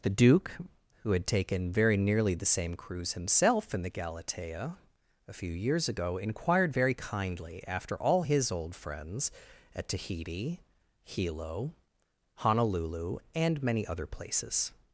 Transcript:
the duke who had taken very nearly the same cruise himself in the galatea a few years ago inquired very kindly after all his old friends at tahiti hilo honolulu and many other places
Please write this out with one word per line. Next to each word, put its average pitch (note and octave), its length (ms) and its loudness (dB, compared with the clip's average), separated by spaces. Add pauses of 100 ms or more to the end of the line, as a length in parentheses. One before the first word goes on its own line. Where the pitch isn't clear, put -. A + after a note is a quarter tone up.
the - 60 2
duke B2 480 8 (460)
who A2 80 0
had F2+ 160 2
taken F#2 440 0
very A2 240 6
nearly G2+ 400 4
the F#2 100 -6
same F2 300 0
cruise F2+ 380 -8
himself F3+ 600 2
in F#2 100 -2
the F2+ 60 -4
galatea E2+ 880 -6 (500)
a - 60 -14
few F2+ 180 -6
years B2 360 0
ago F2+ 300 -2
inquired D3 560 0
very C3 200 2
kindly F2+ 760 -4
after F#2 300 -4
all E3+ 260 2
his C#3+ 320 2
old E2+ 220 -4
friends D#2 580 -6 (440)
at - 140 -6
tahiti F#2 720 -6 (440)
hilo E2+ 680 -4 (640)
honolulu F2+ 800 0 (160)
and D#3+ 280 0
many A2+ 240 0
other F#2 200 -4
places - 680 -4 (200)